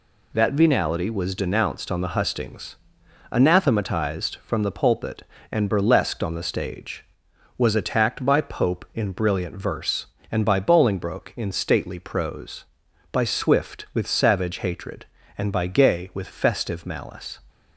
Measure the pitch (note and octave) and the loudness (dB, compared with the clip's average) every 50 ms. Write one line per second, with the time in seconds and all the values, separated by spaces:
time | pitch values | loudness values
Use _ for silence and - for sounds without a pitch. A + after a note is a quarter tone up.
0 | _ _ _ _ _ _ - A2 A2 G2+ C#3 D3 E3 D#3+ C#3+ G#2 E2+ D#2 E2 E2 | _ _ _ _ _ _ 0 2 2 2 4 4 4 4 4 2 2 0 0 0
1 | F2 A2 A2+ G2+ F2+ F#2 F#2+ - G2 F2+ F#2+ A2 G#2+ D#2+ - - - - F#2+ F2 | -2 -2 -2 -2 -2 -2 -2 -2 -2 0 2 2 2 0 -2 -6 -6 -4 -2 -2
2 | F2+ F2 E2+ A2+ G2 - - - C#2+ - - - - - - _ _ _ _ _ | -2 -2 -2 -2 -2 -2 -4 -6 -8 -8 -10 -14 -16 -16 -18 _ _ _ _ _
3 | _ - - - - - - A#2+ C3 D#3 E3+ F#3+ - D3 A2+ G#2 G2+ - G2 E2 | _ -20 -20 -20 -14 -4 2 4 4 6 6 4 4 4 2 2 0 0 -2 -2
4 | D#2 D2 D#2 E2 - - - - - - A#2+ G#2+ G#2 G2+ - - - B2+ A#2 - | -2 -2 -4 -6 -6 -8 -10 -12 -6 -4 -2 0 0 -2 -2 2 2 2 2 2
5 | - C2 - - - _ - - - - - A2 G#2+ G2 G#2+ G2+ G2 A2 B2 G#2 | -2 -10 -10 -12 -18 _ -20 -20 -14 -6 -2 -2 0 0 0 0 4 4 4 4
6 | F2 - - - - E2 E2 E2 E2 - - F2+ - D2+ - - - - - - | 4 0 -4 -4 -4 -4 -4 -4 -6 -6 -6 -4 -6 -6 -8 -10 -12 -14 -14 -14
7 | - _ _ _ _ _ _ _ _ _ _ - B2 A2+ G2+ G#2+ G2 - - A2+ | -16 _ _ _ _ _ _ _ _ _ _ 0 2 2 2 0 -2 0 0 2
8 | G#2+ A#2 - - C3 C3 C#3 D3+ D3 - - - A2 F2+ F2+ - - _ _ A2+ | 0 0 0 -2 0 2 2 2 0 -4 -2 -2 0 0 0 -4 -10 _ _ -4
9 | G#2+ G2 F#2 - A2 G#2+ G2 F#2 F2+ E2 - F2+ F#2+ G2+ D#2+ D2 D#2+ - - - | -4 -4 -2 0 0 0 2 0 -2 -6 -8 -4 -4 -4 -4 -4 -6 -6 -6 -6
10 | - _ _ _ - - - A2 G#2+ A2 G2 G2 G2 D#3+ E3+ E3+ C#3 A2+ G2 F2+ | -8 _ _ _ -12 -4 -2 0 2 2 2 2 4 4 4 6 6 4 2 0
11 | E2+ E2 E2 E2+ _ - - - A2 G2 - - - - C3 G#2+ F#2 F#2 F#2 F2+ | -4 -6 -6 -6 _ -12 -10 -6 -6 -4 -4 -6 2 2 2 2 2 -4 -10 -10
12 | _ - - F#2+ E2 D#2 - D2+ C#2 - - - - _ _ _ _ _ _ _ | _ -4 -4 -2 -2 -2 -4 -8 -12 -14 -16 -18 -18 _ _ _ _ _ _ _
13 | _ _ - B2+ B2 - - - - D#3 C#3+ G2+ - - - - - - - A2+ | _ _ 0 0 0 0 -2 -2 4 4 4 4 2 -4 -14 -16 -16 -4 -4 -4
14 | G#2 - - - - A#2 G#2 F#2 F#2 F2+ F2 - - F#2+ F2 - - - - - | -2 -2 -2 2 4 4 4 4 0 -4 -4 -2 -2 -4 -4 -4 -8 -12 -12 -14
15 | - _ _ _ _ - - - G#2 G2+ G2 F#2+ F2+ F#2 F#2 C#3 C#3 A#2+ F2+ F2 | -18 _ _ _ _ -16 -8 -4 -4 -2 0 0 -2 2 4 6 6 6 6 2
16 | F2+ F#2 - F#2+ F#2 - - - - B2+ A2 - - - F2 E2+ - F#2 E2 D2 | -6 -8 -8 -8 -8 -8 -6 0 0 0 0 0 -4 -6 -6 -6 -6 -8 -8 -6
17 | A#1 - - - - - - - - - _ _ _ _ _ | -8 -10 -14 -14 -16 -16 -16 -18 -20 -20 _ _ _ _ _